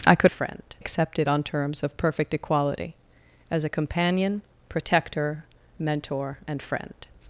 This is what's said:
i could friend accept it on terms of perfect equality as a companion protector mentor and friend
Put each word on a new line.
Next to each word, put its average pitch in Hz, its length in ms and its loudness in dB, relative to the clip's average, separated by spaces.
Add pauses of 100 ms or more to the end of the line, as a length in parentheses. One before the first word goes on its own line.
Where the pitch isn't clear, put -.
i 175 80 10
could - 160 6
friend - 480 -10
accept - 420 -2
it 143 80 2
on 147 160 2
terms 147 400 -2
of 143 140 -6
perfect 156 360 0
equality 151 640 -2 (540)
as 156 160 0
a 151 40 -2
companion 185 760 0 (260)
protector 156 760 0 (340)
mentor 147 720 -4
and 147 140 -4
friend - 440 -8 (240)